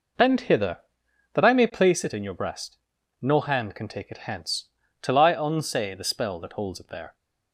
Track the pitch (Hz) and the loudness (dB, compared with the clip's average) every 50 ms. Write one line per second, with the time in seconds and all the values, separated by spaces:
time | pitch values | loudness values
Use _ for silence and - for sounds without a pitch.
0 | _ _ _ - 240 262 262 240 - - 170 120 101 90 85 - _ _ _ _ | _ _ _ 2 4 4 4 0 2 2 2 2 2 -2 -4 -8 _ _ _ _
1 | _ _ _ _ _ _ _ 147 160 233 254 262 240 226 - - 190 185 170 - | _ _ _ _ _ _ _ 4 6 6 6 6 2 2 2 4 4 4 4 2
2 | - 127 - 107 101 101 90 - 101 87 - - - - _ _ _ _ _ _ | -2 -6 -6 -6 -8 -8 -6 -4 -6 -6 -6 -8 -14 -16 _ _ _ _ _ _
3 | _ _ _ _ 120 131 147 147 135 143 139 127 113 101 - - 113 101 - 107 | _ _ _ _ -2 0 0 0 2 0 -2 -2 -2 -6 -8 -10 -12 -10 -8 -10
4 | 95 _ - - - - 107 92 - - - - - _ _ _ _ _ _ _ | -10 _ -16 -12 -10 -10 -10 -8 -8 -8 -8 -8 -10 _ _ _ _ _ _ _
5 | - - 127 139 151 170 170 113 151 151 160 160 143 - - 135 107 98 95 95 | -4 0 4 6 6 6 4 2 -2 -2 -2 -2 -4 -2 -4 -4 -4 -4 -8 -8
6 | 92 - - - 123 104 92 82 92 92 - - 104 95 87 - - _ - 85 | -8 -8 -4 -4 -4 -6 -4 -8 -10 -10 -8 -6 -6 -6 -6 -10 -14 _ -12 -12
7 | 82 - _ _ _ _ _ _ _ _ | -12 -14 _ _ _ _ _ _ _ _